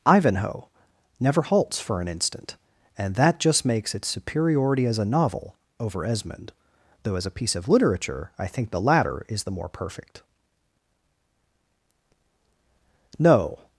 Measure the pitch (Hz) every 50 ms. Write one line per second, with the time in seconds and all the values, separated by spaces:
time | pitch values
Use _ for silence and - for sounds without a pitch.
0 | _ 135 180 202 165 123 98 95 107 - - - - _ _ _ _ _ _ _
1 | _ _ _ _ 123 135 160 170 139 - 202 208 165 - - - - - 107 90
2 | 87 87 85 87 - - - - - - - _ _ _ _ _ _ _ _ -
3 | 101 98 92 113 135 165 165 - - 160 151 - - 127 117 110 107 - - 113
4 | - - - - - - - 151 160 165 156 139 135 135 135 131 127 120 113 107
5 | 104 101 127 165 165 120 - - - - - _ _ _ _ _ 117 107 95 92
6 | 80 110 117 104 - 82 - - - - _ _ _ _ _ _ _ _ _ _
7 | _ 110 95 90 90 95 _ - 123 107 - 87 90 123 190 - - 127 92 90
8 | - - 67 65 73 - _ - 98 - - - 113 107 - 87 98 131 160 160
9 | - 69 65 - - - 113 101 - 104 95 87 85 87 - - 92 87 - -
10 | - _ _ - _ _ _ _ _ _ _ _ _ _ _ _ _ _ _ _
11 | _ _ _ _ _ _ _ _ _ _ _ _ _ _ _ _ _ _ _ _
12 | _ _ _ _ _ _ _ _ _ _ _ _ _ _ _ _ _ _ _ _
13 | _ _ - - 151 170 151 107 82 - - - _ _ _